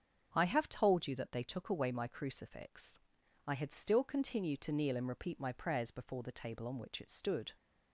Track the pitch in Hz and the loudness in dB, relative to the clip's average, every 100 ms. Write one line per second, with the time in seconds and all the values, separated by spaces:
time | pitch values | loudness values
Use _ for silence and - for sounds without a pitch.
0 | _ _ _ 165 175 262 302 - 208 180 | _ _ _ 0 4 2 0 4 6 6
1 | - 127 - 123 120 - - 175 127 123 | 2 -4 -2 -4 -4 -6 -4 0 0 0
2 | 120 - 139 - - - - - - - | -4 -4 -2 -2 -2 -12 -12 -6 -6 -6
3 | _ _ _ _ - 135 147 - - 220 | _ _ _ _ -6 -2 2 2 6 4
4 | 269 277 - 226 175 143 - 151 147 123 | 4 -2 0 0 0 -2 0 2 2 0
5 | 127 123 175 - 135 120 185 139 117 - | -2 -4 -6 -4 -6 -4 -2 0 -2 -6
6 | - 127 120 - 117 113 117 131 - - | -8 -6 -6 -6 -6 -6 -6 -6 -8 -8
7 | - - 202 151 107 - _ _ _ | -2 0 2 -2 -4 -12 _ _ _